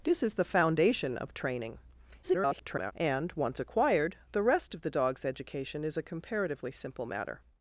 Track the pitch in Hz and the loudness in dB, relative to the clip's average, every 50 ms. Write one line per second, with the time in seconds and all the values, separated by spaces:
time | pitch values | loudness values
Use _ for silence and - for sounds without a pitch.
0 | - 311 339 - 269 214 - - 175 - - 185 165 160 160 156 160 214 247 - | 4 2 2 2 2 0 2 0 0 2 4 4 4 6 6 6 4 4 4 2
1 | - 135 123 - - - - - - 135 127 120 113 113 113 - - - - - | -2 -4 -4 -4 -6 -8 -6 -4 -4 -2 -2 -4 -6 -8 -10 -12 -18 -20 -20 -20
2 | - - - - - - 370 359 392 349 349 - - - - - 92 98 - - | -20 -20 -20 -14 -2 0 2 2 2 0 0 -2 -8 -6 -4 -4 -4 -4 -2 0
3 | 170 151 131 135 156 175 - 160 139 117 - - 131 - - 226 262 294 214 151 | 0 0 2 0 -2 -2 -2 -2 -2 -2 0 -4 -6 -2 2 2 4 6 4 4
4 | 147 165 - - - - - 208 208 233 285 359 - - - 165 - 160 - 151 | 4 0 -2 -8 -20 -4 -2 2 4 4 2 2 0 -4 -10 -6 -6 -2 0 2
5 | 131 131 131 - - 135 127 - 135 - - 143 135 - - 151 151 156 147 165 | 2 2 0 0 -4 -4 -4 -4 -10 -8 -6 -6 -6 -4 -6 -4 -4 -2 -2 -4
6 | 151 - 170 165 - - 220 214 196 160 143 - - 123 139 - - 131 - - | -6 -4 -10 -10 -6 -4 -2 -2 0 -2 -2 -4 -6 -8 -8 -8 -10 -10 -6 -6
7 | 120 117 98 104 101 - 58 - _ - _ _ | -6 -4 -4 -4 -4 -6 -8 -10 _ -20 _ _